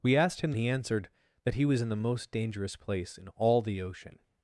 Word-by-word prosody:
We 130 +2 +6
asked 175 +4 +4
him 160 -3 0
he 115 +2 +1
answered, 115 -6 -1 0.4
that - - +1
he 140 +5 +2
was 140 -4 +4
in 120 - -1
the 110 - -1
most 115 +2 -2
dangerous 105 -4 -4
place 90 +2 -5
in 95 +2 -17
all 115 +3 +4
the 105 -3 -4
ocean. 90 0 -11
110 Hz, 230 wpm, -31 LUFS, 100-125 Hz, 0.4 s, We